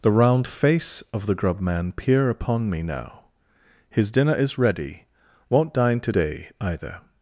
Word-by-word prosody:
The 110 Hz, -, +4 dB
round 125 Hz, +3 st, +5 dB
face 150 Hz, +3 st, +1 dB
of 105 Hz, -2 st, -5 dB
the 100 Hz, -, +2 dB
grub 95 Hz, 0 st, -1 dB
man 90 Hz, -1 st, -2 dB
peer 130 Hz, +4 st, +2 dB
upon 115 Hz, -1 st, -2 dB
me 85 Hz, -4 st, -3 dB
now. 70 Hz, -7 st, -8 dB, 0.6 s
"His 105 Hz, -2 st, 0 dB
dinner 140 Hz, +6 st, +4 dB
is 135 Hz, 0 st, 0 dB
ready. 90 Hz, -, -1 dB, 0.4 s
Won't 155 Hz, +6 st, +3 dB
dine 120 Hz, -2 st, +2 dB
to 115 Hz, -, -1 dB
day, 80 Hz, -9 st, -1 dB
either? 85 Hz, -3 st, -6 dB
115 Hz, 165 wpm, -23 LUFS, 90-130 Hz, 0.6 s, round